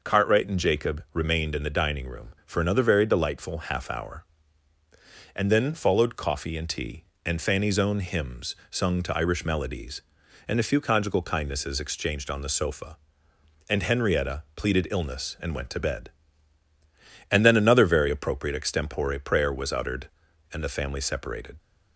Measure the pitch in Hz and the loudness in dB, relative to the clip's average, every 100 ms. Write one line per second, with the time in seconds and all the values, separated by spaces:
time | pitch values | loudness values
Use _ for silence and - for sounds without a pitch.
0 | - 104 101 107 104 95 82 76 80 73 | 2 2 6 4 4 0 2 0 -2 -6
1 | - 82 80 80 78 73 76 78 78 73 | -6 -4 0 0 0 -2 -2 -2 -2 -4
2 | 64 60 57 - _ - 82 110 117 104 | -8 -12 -16 -20 _ 0 2 4 6 4
3 | 110 101 76 73 - 82 - 65 - 58 | 6 2 2 -4 -8 -8 -6 -8 -6 -8
4 | 52 80 _ _ _ _ _ _ _ _ | -8 -14 _ _ _ _ _ _ _ _
5 | - - - - 98 110 135 160 - 101 | -20 -20 -14 -4 4 4 2 0 2 4
6 | 120 - - 71 85 80 80 - 58 - | 2 0 -4 -2 -4 -6 -6 -6 -8 -10
7 | _ _ - 82 - 98 104 98 101 104 | _ _ -6 -2 0 2 2 2 2 0
8 | 92 87 67 60 - - _ - 92 90 | -4 -4 -6 -8 -12 -12 _ -4 0 0
9 | 87 80 85 85 82 78 65 60 55 - | -2 0 0 0 -2 -2 -2 -6 -10 -14
10 | _ _ _ - - 113 110 143 - 110 | _ _ _ -16 -2 -2 2 0 2 0
11 | 98 95 - 80 71 69 - 69 73 - | 2 -2 0 -2 -2 -4 -4 -6 -6 -4
12 | 80 73 - 71 71 - 73 - - 76 | -4 -4 -6 -6 -4 -2 -2 -4 -14 -16
13 | _ _ _ _ _ _ - 104 - 120 | _ _ _ _ _ _ -2 -2 2 2
14 | 113 76 67 71 - - 107 95 87 95 | 4 2 0 -6 -10 -4 2 2 2 -2
15 | 76 65 - - 85 71 62 - 78 57 | -4 -6 -10 -8 -6 -6 -6 -4 -2 -4
16 | - _ _ _ _ _ _ _ _ _ | -10 _ _ _ _ _ _ _ _ _
17 | - - - 104 113 113 104 123 95 82 | -20 -20 0 6 8 8 8 8 8 6
18 | 73 71 - 71 73 69 - 80 71 - | 2 0 -4 -4 -4 -4 -4 -4 -4 -4
19 | 69 69 - 80 73 65 67 65 62 62 | -4 -4 0 0 2 -2 -4 -4 -4 -8
20 | - _ _ _ _ 80 73 - 69 69 | -10 _ _ _ _ -6 -4 -4 -4 -4
21 | - 67 64 55 - - _ _ _ | -4 -6 -6 -8 -10 -18 _ _ _